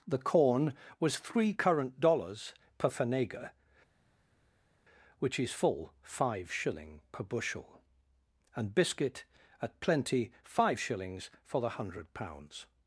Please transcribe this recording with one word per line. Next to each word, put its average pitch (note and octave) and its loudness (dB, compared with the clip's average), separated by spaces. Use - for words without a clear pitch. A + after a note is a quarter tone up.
The C#3 0
corn C#3 4
was D#3 2
three A3 0
current D3 0
dollars A2 2
per C#3 2
fanega, B2 -2
which C3 -2
is B2+ -2
full E2 0
five G#2+ -2
shilling D#2 -6
per - -8
bushel; - -6
and G#2+ -2
biscuit D3 0
at - -8
plenty C3 2
five G3+ 2
shillings F#2 -6
for - -2
the A#2 -2
hundred F2 -8
pounds. D2+ -12